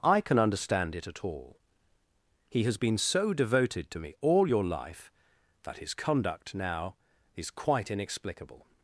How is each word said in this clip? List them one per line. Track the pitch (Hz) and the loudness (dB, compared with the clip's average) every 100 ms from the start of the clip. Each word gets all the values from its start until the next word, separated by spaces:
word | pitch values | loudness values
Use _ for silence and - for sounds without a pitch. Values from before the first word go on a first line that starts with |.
"I | 147 202 | 6 4
can | - 123 | 6 4
understand | 110 101 - 98 85 | 6 2 0 0 0
it | 82 90 | -4 -10
at | - | -8
all. | 98 73 64 - _ _ _ _ _ _ _ _ _ | -8 -8 -12 -20 _ _ _ _ _ _ _ _ _
He | 123 | 0
has | 113 107 | 0 0
been | 117 110 | 0 2
so | - 185 214 | 2 2 0
devoted | 160 117 127 123 92 80 | 0 2 4 2 -2 -8
to | 82 | -10
me | 80 - | -10 -2
all | 147 185 185 | 2 4 4
your | 110 | 2
life | 92 78 67 85 - _ _ _ _ _ | 2 -2 -6 -14 -20 _ _ _ _ _
that | - - | -14 -10
his | - | -10
conduct | - - 143 98 78 - 98 | -4 0 2 0 -4 -10 -6
now | 92 82 90 - _ _ _ - | -4 -4 -6 -10 _ _ _ -12
is | - | -12
quite | - - 135 104 | -6 0 0 0
inexplicable. | 101 101 - 95 - 73 58 _ _ | -6 -4 -8 -8 -10 -14 -18 _ _